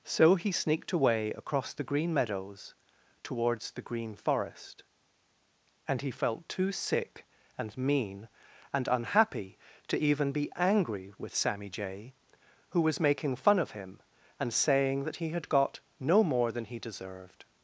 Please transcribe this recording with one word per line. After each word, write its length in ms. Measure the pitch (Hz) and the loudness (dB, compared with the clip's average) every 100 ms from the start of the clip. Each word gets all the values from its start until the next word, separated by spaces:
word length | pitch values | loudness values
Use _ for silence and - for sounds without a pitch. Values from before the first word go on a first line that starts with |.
So 320 | - - 160 | -6 6 6
he 160 | 185 202 | 6 2
sneaked 420 | - - 160 - | -2 0 -2 0
away 380 | 175 131 113 107 - | 2 4 4 0 -6
across 360 | - 143 - | -2 -4 -4
the 100 | - | -8
Green 300 | 135 143 170 | -2 -2 0
Meadows 600 | 160 113 98 98 101 - _ _ _ _ _ | 0 0 -2 -6 -12 -18 _ _ _ _ _
towards 480 | - 120 120 117 - | -8 0 0 0 -6
the 120 | - | -12
Green 320 | - 117 113 | -8 -6 -6
Forest 680 | 101 - 131 95 - - - _ _ _ _ _ _ _ _ _ _ - | -4 0 0 0 -6 -18 -20 _ _ _ _ _ _ _ _ _ _ -4
and 140 | 131 | -2
he 100 | 139 | -2
felt 360 | 120 127 113 - | -2 -2 -2 -8
too 240 | - 190 | -2 -2
sick 540 | 190 - 131 - - _ _ _ - | -2 0 0 0 -14 _ _ _ -8
and 200 | 110 127 | -8 -2
mean 500 | 131 143 104 98 113 _ - - - | 0 0 0 -8 -14 _ -20 -20 -6
and 140 | 139 127 | -4 0
unhappy 720 | 123 117 208 220 120 95 - - - - | 0 2 2 2 0 -8 -14 -20 -20 -4
to 100 | 147 | 0
even 340 | 147 143 143 | 2 2 0
be 180 | 139 147 | 0 -4
angry 580 | - 180 208 147 101 95 - | 0 2 2 2 -4 -8 -10
with 180 | 101 | -6
Sammy 340 | - 127 101 101 | -2 -2 -2 -6
Jay, 440 | 95 98 98 120 _ _ _ _ _ _ | -6 -6 -6 -12 _ _ _ _ _ _
who 100 | 175 | 2
was 200 | 160 147 | 2 4
making 360 | 156 143 147 | 2 2 -2
fun 240 | 127 - 202 | 2 4 4
of 120 | 143 | 0
him 280 | 107 95 98 _ _ _ _ | -6 -10 -12 _ _ _ _
and 140 | 123 | -2
saying 500 | - - 139 135 135 | 0 4 4 2 0
that 140 | 139 - | -4 -4
he 140 | 165 | -4
had 180 | 170 - | -4 0
got 320 | 139 139 - _ _ | 2 2 -4 _ _
no 240 | 131 196 | 4 4
more 300 | 185 127 117 | 4 2 2
than 140 | 113 110 | 0 -6
he 120 | 120 | -8
deserved. 680 | 117 101 95 92 92 _ - _ | -8 -8 -10 -10 -14 _ -20 _